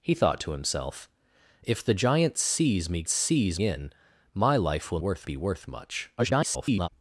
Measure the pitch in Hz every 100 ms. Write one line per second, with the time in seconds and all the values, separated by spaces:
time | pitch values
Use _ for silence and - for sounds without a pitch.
0 | - 165 90 69 - 71 71 73 65 -
1 | - _ _ _ _ _ - 113 - 98
2 | 123 151 165 - - - 156 95 82 85
3 | 80 - - 160 98 82 107 69 71 _
4 | _ _ _ 98 120 143 80 78 - 87
5 | 92 90 - 69 92 92 - - - -
6 | - - 113 131 165 131 - 107 85 _